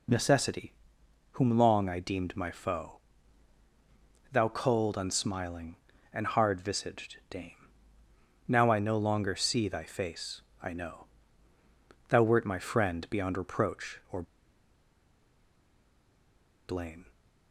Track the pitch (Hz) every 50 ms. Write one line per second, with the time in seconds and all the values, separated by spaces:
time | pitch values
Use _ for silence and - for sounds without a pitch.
0 | _ - 120 113 - - 143 127 - - 90 - - - _ _ - - _ _
1 | - _ _ _ _ _ _ - 135 120 113 117 117 117 110 104 98 90 87 90
2 | 90 - 98 92 92 87 - 98 90 85 - - - - 90 80 80 78 - -
3 | _ _ _ _ _ _ _ _ _ _ _ _ _ _ _ _ _ _ - _
4 | _ _ _ _ _ _ 135 123 110 110 - - - 135 120 113 110 107 98 104
5 | 95 92 - - - 107 95 92 90 87 87 85 82 82 87 _ _ _ _ _
6 | _ _ - 110 110 - - 120 110 104 98 90 90 101 95 - - 87 - -
7 | - - - - _ _ - 92 87 85 - _ - - _ _ _ - - -
8 | - _ _ _ _ _ _ _ _ - 123 120 120 117 110 104 101 110 110 107
9 | 104 107 107 107 101 98 90 - - - - 123 107 95 - 82 82 - - -
10 | 98 85 80 - - - - - _ _ _ _ - 92 85 87 87 82 - -
11 | - _ _ _ _ _ _ _ _ _ _ _ _ _ _ _ _ _ - _
12 | _ - - 120 117 110 117 117 - 107 92 90 - - - 120 104 92 85 85
13 | 82 - - 101 92 92 90 92 87 - - - 113 90 - - - - - -
14 | _ _ - 92 82 _ _ _ _ _ _ _ _ _ _ _ _ _ _ _
15 | _ _ _ _ _ _ _ _ _ _ _ _ _ _ _ _ _ _ _ _
16 | _ _ _ _ _ _ _ _ _ _ _ _ _ - 92 90 85 85 80 85
17 | 92 - _ _ _ _ _ _ _ _